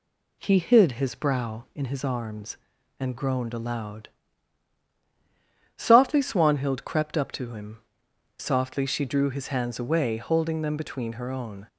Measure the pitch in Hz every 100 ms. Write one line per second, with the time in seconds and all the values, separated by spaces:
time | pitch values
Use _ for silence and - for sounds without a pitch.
0 | _ _ _ _ - 190 - 240 165 117
1 | 131 - 143 131 117 110 - 170 123 131
2 | 139 123 113 107 104 - _ _ _ _
3 | 131 117 135 131 117 117 117 117 107 104
4 | - _ _ _ _ _ _ _ _ _
5 | _ _ _ _ _ _ _ - - 240
6 | 269 294 262 190 156 147 139 131 - 156
7 | 156 160 135 - 120 113 104 113 _ _
8 | _ _ _ - - 131 131 - 135 -
9 | 135 139 143 120 - 135 120 120 120 165
10 | 123 113 - 165 160 160 156 151 - -
11 | 117 113 123 131 117 98 95